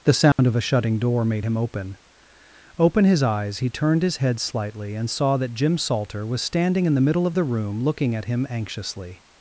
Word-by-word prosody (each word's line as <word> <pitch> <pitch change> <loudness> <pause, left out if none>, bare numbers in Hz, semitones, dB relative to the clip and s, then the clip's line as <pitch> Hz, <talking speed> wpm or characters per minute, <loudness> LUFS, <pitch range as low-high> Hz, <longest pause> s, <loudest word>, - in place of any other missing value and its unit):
The 145 - +6
sound 135 -1 +5
of 120 - +1
a 120 - +2
shutting 115 -3 +1
door 120 +1 0
made 110 -1 -1
him 115 +1 -2
open 105 -4 -5 0.8
open 170 +5 +5
his 190 -4 +5
eyes; 105 -5 -1
he 130 - -1
turned 155 +8 +1
his 180 -3 0
head 125 -3 0
slightly 105 -2 -5
and 115 +1 -4
saw 135 -1 +1
that 130 -2 -4
Jim 150 +8 +1
Salter 105 -8 -3
was 120 +2 -3
standing 180 +5 +1
in 155 - +3
the 135 - +2
middle 160 +6 +3
of 175 - -2
the 180 0 +1
room 110 -5 -3
looking 145 -5 0
at 110 - -7
him 120 +3 -2
anxiously. 100 -5 -8
120 Hz, 215 wpm, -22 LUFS, 110-150 Hz, 0.8 s, The